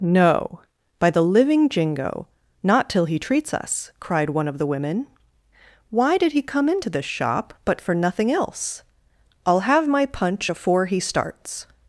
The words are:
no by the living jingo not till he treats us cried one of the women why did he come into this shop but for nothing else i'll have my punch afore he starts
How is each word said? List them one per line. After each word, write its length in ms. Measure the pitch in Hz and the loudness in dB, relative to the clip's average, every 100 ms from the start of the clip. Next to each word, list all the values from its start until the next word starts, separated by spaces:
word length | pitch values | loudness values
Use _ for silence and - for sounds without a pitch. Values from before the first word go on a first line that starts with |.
no 580 | 175 185 170 - - - _ _ _ _ | 4 4 6 4 -2 -12 _ _ _ _
by 140 | 170 | 2
the 100 | 170 | 4
living 480 | 165 208 269 311 302 | 4 4 4 4 4
jingo 580 | 185 160 143 135 - - _ _ _ | 2 -2 -2 -6 -8 -14 _ _ _
not 260 | 185 240 - | 2 2 2
till 160 | 196 | 0
he 140 | 165 160 | 0 -2
treats 340 | - 277 - | 0 -2 -2
us 380 | - - - - _ | -8 -6 -8 -8 _
cried 320 | - 165 151 | -4 -2 0
one 160 | 151 147 | -2 -4
of 100 | 139 | -4
the 80 | |
women 400 | 143 139 143 196 285 _ _ _ _ _ - _ _ | -4 -2 -2 -4 -6 _ _ _ _ _ -20 _ _
why 260 | 220 262 381 | 0 2 2
did 140 | 339 | 2
he 100 | 294 | 0
come 260 | 277 285 285 | -2 -2 0
into 220 | 381 254 | 0 -2
this 160 | 151 | -6
shop 480 | - - 120 131 - - | -6 -4 -2 -2 -6 -6
but 140 | - - | -4 -2
for 140 | - | -2
nothing 380 | 170 175 - 220 | 0 0 0 -2
else 500 | 330 - - - - _ _ _ _ _ _ | -2 -4 -6 -10 -10 _ _ _ _ _ _
i'll 140 | - 180 | 0 2
have 260 | 208 302 302 | 4 2 2
my 200 | 277 277 | 0 0
punch 420 | - 180 202 - | -2 -2 -2 -4
afore 380 | - - 180 185 | -4 0 2 2
he 160 | 185 | -2
starts 680 | - 147 165 - - - - _ | -2 -2 -4 -8 -16 -16 -16 _